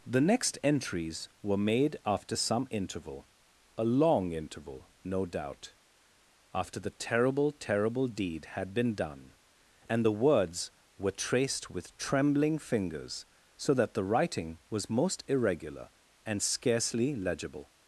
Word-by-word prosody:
The 130 +3 +3
next 220 - +4
entries 90 - 0
were 100 -1 +1
made 115 +8 +3
after - - -1
some - - +1
interval, 70 +1 -7 0.5
a 110 - 0
long 125 - +4
interval, 80 -4 -10
no 95 0 -2
doubt, - - -9 0.8
after - - -4
the - - -6
terrible 135 +5 +2
terrible 115 -1 0
deed 95 - -5
had 95 0 -5
been 120 -1 +1
done, 65 -7 -7 0.5
and 115 0 +2
the 110 - +5
words 105 - +3 0.3
were - - -1
traced 130 +1 0
with - - -10
trembling 145 +2 +3
fingers, 75 - -4 0.3
so - - +2
that - - +2
the 95 - -1
writing 95 - 0
was 105 -4 -3
most 175 - +1
irregular 115 - -1 0.4
and 105 -2 -3
scarcely 120 +5 +2
legible. 90 -5 -5
110 Hz, 130 wpm, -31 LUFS, 90-135 Hz, 0.8 s, the